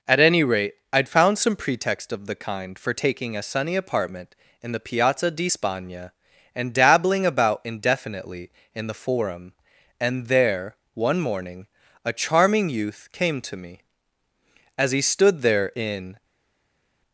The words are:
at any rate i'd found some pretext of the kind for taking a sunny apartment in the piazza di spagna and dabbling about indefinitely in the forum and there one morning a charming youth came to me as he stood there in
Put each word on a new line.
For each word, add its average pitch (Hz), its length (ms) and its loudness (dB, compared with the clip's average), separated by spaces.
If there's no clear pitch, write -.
at 131 120 4
any 165 240 6
rate 104 300 0
i'd 135 180 0
found 185 280 4
some 214 180 0
pretext - 560 -6
of 101 140 -8
the 104 100 -6
kind 95 420 -8
for - 160 -6
taking 120 440 -4
a 101 60 -6
sunny 151 320 -4
apartment 92 600 -4
in 117 100 -8
the 113 80 -4
piazza 131 520 0
di 165 180 -4
spagna 92 680 -6
and 123 180 -4
dabbling 170 520 4
about 123 380 2
indefinitely 104 880 -4
in 110 140 -8
the 107 80 -8
forum 92 600 -4
and 123 280 -2
there 110 500 2
one 131 240 0
morning 95 480 -6
a 117 80 -2
charming 190 560 2
youth 104 420 -6
came 160 300 -2
to - 160 -10
me 90 240 -16
as 135 160 0
he 135 80 2
stood 185 400 4
there 104 340 2
in 101 440 -6